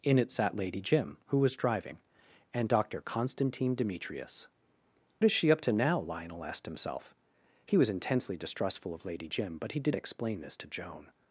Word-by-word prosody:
In 140 -2 +6
it 120 - +3
sat 105 -2 +2
Lady 95 -1 -3
Jim, 150 +10 +2
who 140 - +2
was 135 -1 +4
driving, 115 -7 -1 0.6
and 120 -2 +1
Doctor 110 -1 +2
Constantine 130 +1 0
Demetrius. 105 -9 -3 0.8
"Is 220 - +9
she 160 -4 +6
up 155 0 +5
to 130 - +2
now?" 145 +11 +4
Lionel 85 0 -8
asked - - -4
himself. - - -5 0.5
He - - +4
was - - +6
intensely 100 +2 0
distrustful 80 0 -3
of 80 - -17
Lady 85 -1 -7
Jim, 85 -2 -4
but - - -6
he 150 - -1
did 150 +1 +1
explain 110 -4 -2
this 70 -3 -8
to - - -9
Joan. - - -10
115 Hz, 180 wpm, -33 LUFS, 90-135 Hz, 0.8 s, Is